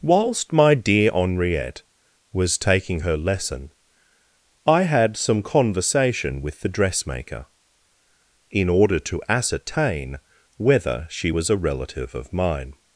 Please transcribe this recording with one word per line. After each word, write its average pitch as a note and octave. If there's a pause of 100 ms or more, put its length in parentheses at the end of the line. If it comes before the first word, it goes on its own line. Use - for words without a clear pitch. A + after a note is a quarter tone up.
Whilst G3+
my D3+
dear G#2
Henriette F2 (500)
was F#2
taking F#2
her D#2+
lesson, D2+ (920)
I E3
had A#2
some G#2+
conversation G#2+
with D2
the G2+
dressmaker, E2+ (1000)
in F#2+
order F#2+
to -
ascertain E2+ (380)
whether F#2
she -
was D#2+
a G#2+
relative C2
of A#1+
mine. D#2 (180)